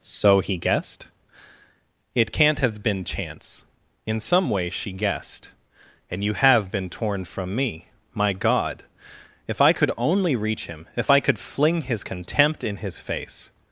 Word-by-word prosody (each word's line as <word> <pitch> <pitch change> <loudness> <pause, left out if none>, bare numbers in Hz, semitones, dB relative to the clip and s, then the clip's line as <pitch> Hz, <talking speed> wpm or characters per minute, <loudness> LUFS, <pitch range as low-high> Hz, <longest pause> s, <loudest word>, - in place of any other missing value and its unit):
"So 100 -1 +6
he 95 0 -2
guessed? - - -1 1.1
"It 115 -2 +2
can't 150 +1 +3
have 115 -6 -1
been 100 -3 -1
chance. - - -2 0.4
In 110 0 -2
some 180 - +5
way 90 -3 -1
she 95 +3 -4
guessed. 100 +2 -4 0.6
And 95 +3 -5
you 105 +1 0
have 120 -7 +4
been 95 -2 -4
torn 100 -1 -4
from 95 +2 -6
me. 125 -11 -3 0.3
My 105 -1 +1
God! 95 - -1 0.6
If - - -3
I - - +7
could - - +1
only 165 - +1
reach 110 -1 -3
him 80 -1 -12
if - - +1
I 140 0 +7
could - - +1
fling 160 +3 0
his 120 -6 -2
contempt 145 - 0
in 105 -2 -3
his - - -5
face! - - -1
105 Hz, 160 wpm, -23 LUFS, 95-135 Hz, 1.1 s, I